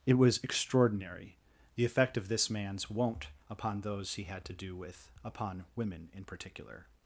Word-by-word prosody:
It 130 -1 +7
was 125 -3 +7
extraordinary, 110 -8 +2 0.4
the 120 - +3
effect 130 +1 +3
of 100 -5 -3
this 115 +1 +3
man's 100 -3 -4
won't 110 -8 -1 0.2
upon 105 -1 -4
those 100 -2 -4
he 100 - -7
had 95 -2 -10
to 85 - -10
do 90 0 -10
with 90 -1 -13 0.2
upon 95 -4 -7
women 95 -9 -6
in 95 - -12
particular. - - -14
105 Hz, 170 wpm, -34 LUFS, 95-120 Hz, 0.4 s, It